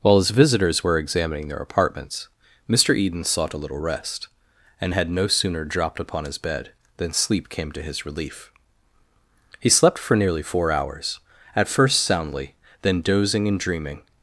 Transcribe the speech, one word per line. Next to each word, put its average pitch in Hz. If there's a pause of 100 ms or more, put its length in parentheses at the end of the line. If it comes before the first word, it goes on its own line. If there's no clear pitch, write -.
While 101
his 95
visitors 110
were 85
examining 78
their 71
apartments, - (400)
Mister 117
Eden 98
sought -
a 78
little 71
rest, - (500)
and 90
had 87
no 92
sooner 85
dropped 80
upon 80
his 71
bed 78 (280)
than 85
sleep -
came 76
to 76
his 76
relief. 78 (1080)
He 120
slept -
for -
nearly 90
four 85
hours; - (340)
at 104
first -
soundly, 71 (260)
then 92
dozing 101
and 101
dreaming. 78 (200)